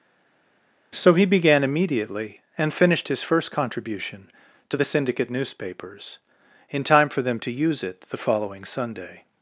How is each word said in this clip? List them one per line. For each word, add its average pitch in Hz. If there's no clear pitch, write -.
So 180
he 190
began 160
immediately, 113
and 156
finished 180
his 131
first 160
contribution 110
to 139
the 139
syndicate 131
newspapers 101
in 143
time 151
for -
them 123
to 123
use 143
it 92
the -
following 104
Sunday. 104